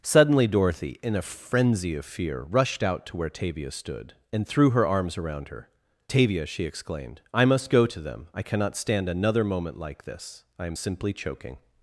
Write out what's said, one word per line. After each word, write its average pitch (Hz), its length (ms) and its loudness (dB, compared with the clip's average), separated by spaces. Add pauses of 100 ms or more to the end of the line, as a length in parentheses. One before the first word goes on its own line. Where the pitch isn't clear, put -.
Suddenly 147 440 6
Dorothy, 92 560 2
in 110 120 -2
a 95 60 0
frenzy 113 720 0
of 71 120 -6
fear, 73 360 -6
rushed 90 400 0
out 92 240 0
to - 120 -10
where 82 120 -2
Tavia 76 400 -6
stood, 60 460 -12 (180)
and 107 140 -2
threw 143 240 4
her 117 160 2
arms 92 280 0
around 76 340 -6
her. 60 200 -16 (380)
"Tavia," 101 400 2
she - 180 -6
exclaimed, 71 560 -10 (140)
"I 123 100 4
must 131 240 2
go 120 160 6
to 98 160 -8
them. 69 320 -10
I 95 80 -6
cannot 104 340 -2
stand 98 320 -2
another 107 360 0
moment 90 340 -2
like 76 280 -12
this - 380 -14 (140)
I 92 80 -6
am 85 100 -4
simply 98 380 -4
choking. 65 460 -10 (260)